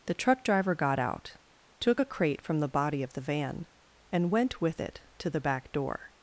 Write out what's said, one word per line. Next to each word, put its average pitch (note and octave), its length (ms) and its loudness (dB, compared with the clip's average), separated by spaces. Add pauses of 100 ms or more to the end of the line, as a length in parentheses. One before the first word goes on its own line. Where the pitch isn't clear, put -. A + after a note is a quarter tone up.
The F3+ 80 -2
truck B3+ 280 2
driver F#3+ 300 2
got C#3 240 0
out, - 380 -4 (440)
took A#3+ 220 4
a C4+ 60 2
crate D#3 360 0
from D#3 180 -2
the D3 100 0
body D3 340 0
of B2+ 120 -8
the C3+ 60 -6
van, D3 460 -4 (460)
and F3 180 2
went A#3+ 300 2
with E3 180 0
it - 220 -8 (180)
to - 100 -4
the D3+ 120 -2
back C3 320 -4
door. - 500 -4